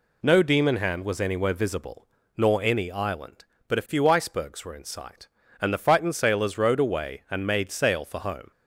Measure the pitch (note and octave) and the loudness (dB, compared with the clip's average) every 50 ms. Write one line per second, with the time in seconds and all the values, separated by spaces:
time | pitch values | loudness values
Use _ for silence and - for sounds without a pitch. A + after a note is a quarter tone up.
0 | _ _ _ _ - C#3 E3 F#3+ F3 C#3+ C#3+ C#3+ D3 D3 C3 G2+ G2+ F#2+ F2 F2+ | _ _ _ _ 2 4 6 6 6 4 4 4 4 2 2 2 0 -2 -2 -2
1 | F#2 G2+ F#2 - G#2 F#2+ F#2+ F2+ F#2+ G2 F#2 F2 A2 G2 F#2+ E2+ - - - - | -4 -4 -2 -2 -2 -2 0 0 0 0 0 0 -2 -2 -2 -6 -8 -8 -16 -16
2 | _ _ _ _ _ _ _ - A2+ G#2+ G#2+ G2+ G2 A2 A#2 A#2 F#2 F2 F2+ G2+ | _ _ _ _ _ _ _ 2 2 4 4 4 2 0 0 0 -2 -4 -4 -4
3 | G2+ G#2 F#2 D#2 C2+ - - _ - _ _ _ _ _ B2 A2+ - - - D3 | -4 -4 -4 -6 -10 -18 -20 _ -20 _ _ _ _ _ -4 -4 -2 -2 -2 2
4 | C#3 D#3 E3 F3 - - - F#2+ D2+ C#2+ - - - F2+ D2+ C#2+ C#2 - - - | 4 4 4 4 0 -4 -6 -6 -6 -6 -12 -14 -14 -14 -14 -14 -14 -14 -14 -12
5 | C2+ - - _ - _ _ _ _ _ - _ - G2+ G2+ - - D3 D#3+ D#3 | -14 -16 -18 _ -20 _ _ _ _ _ -8 _ -2 -2 -2 0 4 4 4 4
6 | D#3+ E3+ D#3 - - A2+ G#2+ G#2 G#2+ G#2 F#2+ - G#2+ A2+ B2+ C3 C#3+ A#2 F#2 D#2 | 2 -2 -4 0 0 2 2 2 0 -2 0 0 2 2 2 2 0 0 0 -4
7 | D2+ C2+ C2+ C#2+ _ _ G2 F#2+ G2 G2+ G#2 G#2 G2 - - - C#3 A#2+ F#2 D#2+ | -4 -8 -10 -14 _ _ -6 -4 -2 -2 0 -2 -2 -4 -4 0 0 0 0 0
8 | C#2+ - - G2 - G2+ F2 B1+ A1+ - _ _ _ | -4 -8 -10 -8 -6 -6 -8 -8 -14 -20 _ _ _